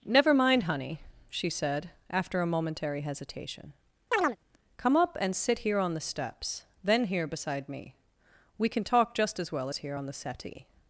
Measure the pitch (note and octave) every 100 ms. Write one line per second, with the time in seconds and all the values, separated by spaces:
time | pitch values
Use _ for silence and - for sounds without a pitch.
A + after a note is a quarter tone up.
0 | - B3+ D4 C#4 C4 C4 E3 C#3+ C3 D#3
1 | - - - - F3 - D3 C#3+ E3+ -
2 | _ F#3 F3 F3+ E3+ E3 D#3+ D#3+ D3+ C#3+
3 | D3 C#3+ C#3+ - - - - - _ _
4 | _ G#4+ D#4+ A3+ _ _ _ - B3 D4
5 | F4 - F#3+ F#3+ - A#3+ G#3+ G3+ F#3 D#3+
6 | - - B2 - - - _ _ F#3+ A#3
7 | A3+ F#3 D#3 D#3+ - C#3 C#3 C3+ - _
8 | _ _ _ _ _ - A3+ A#3 G3+ A#3+
9 | A3 - G#3+ - E3+ D3+ C3 C#3+ C#3+ C#3+
10 | C#3 - C3+ - - - - _